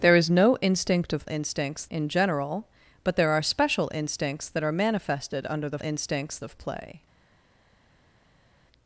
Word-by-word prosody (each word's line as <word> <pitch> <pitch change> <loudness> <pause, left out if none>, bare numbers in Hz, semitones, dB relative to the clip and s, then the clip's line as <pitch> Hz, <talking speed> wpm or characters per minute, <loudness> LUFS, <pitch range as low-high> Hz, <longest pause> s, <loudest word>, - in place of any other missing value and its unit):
There 175 0 +9
is 170 -1 +5
no 205 +9 +7
instinct 185 -3 +2
of 150 - -4
instincts 150 -1 -4
in 150 -2 -3
general, 180 +1 0 0.4
but 185 -2 0
there 170 -4 +4
are 155 0 +3
special 290 - +2
instincts 150 -1 -4
that 160 -2 -3
are 155 - +1
manifested 160 - -1
under 150 -1 -4
the 150 - -5
instincts 150 -1 -4
of - - -13
play. - - -10
155 Hz, 140 wpm, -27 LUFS, 150-180 Hz, 0.4 s, There